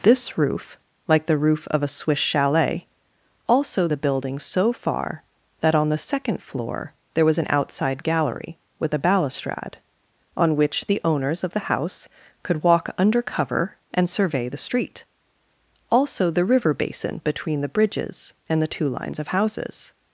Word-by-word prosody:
This 240 +3 +6
roof, - - -1 0.3
like 155 -1 +4
the 160 -2 +4
roof 155 +1 +1
of 150 -1 0
a - - +2
Swiss 145 +1 0
chalet, 145 +2 +2 0.6
also 240 -8 +3
the 150 - 0
building 135 -1 -1
so 190 +10 +1
far - - -4 0.4
that 160 0 +4
on 150 0 +4
the 155 0 +1
second 275 - -2
floor - - -6 0.2
there 160 - +4
was 155 0 +4
an 165 - +1
outside 140 0 -1
gallery 160 0 -1 0.2
with 160 - -2
a 150 - +1
balustrade, 175 -3 -1 0.6
on 165 -3 +3
which 150 0 +1
the 200 +1 +1
owners 155 +1 0
of 180 - -2
the 210 +1 -4
house - - -2 0.3
could 175 -4 -2
walk 170 -1 +5
under 215 +6 +4
cover 190 -5 -2 0.2
and 180 -1 +2
survey 155 - +1
the 145 - -8
street, 245 +9 -1 0.8
also 240 -8 +3
the 175 +2 +2
river 220 -8 +3
basin - - -3
between 150 -1 -2
the 145 - -2
bridges 215 +8 -1 0.2
and 160 -1 +2
the 155 - 0
two 150 -1 -1
lines 130 - -6
of 150 - -5
houses. 210 +3 -2
160 Hz, 165 wpm, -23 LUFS, 150-185 Hz, 0.8 s, This